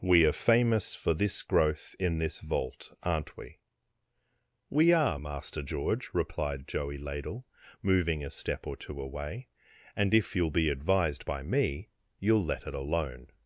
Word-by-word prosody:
We 90 -3 +7
are 75 - +4
famous 115 -3 +3
for - - +1
this 100 +5 0
growth 75 -1 +1
in 90 -3 +1
this 80 -1 -2
vault, - - -4
aren't 80 -3 -2
we?'' - - -11 1.1
We 160 +4 +5
are, 155 - +3
Master 75 +1 -6
George,' 70 - -2
replied 70 -2 -2
Joey 70 0 -3
Ladle, 70 - -6 0.4
moving 85 -6 +2
a 70 - -5
step - - -3
or - - -5
two 70 -1 -7
away,' 75 - -6 0.5
and 100 +1 +3
if 110 -2 +3
you'll 85 -3 +2
be 80 0 +2
advised 75 +1 +1
by - - -3
me, 70 - 0 0.3
you'll 105 -1 +3
let 75 - -3
it - - -5
alone.' 70 -3 -3
80 Hz, 155 wpm, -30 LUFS, 70-100 Hz, 1.1 s, We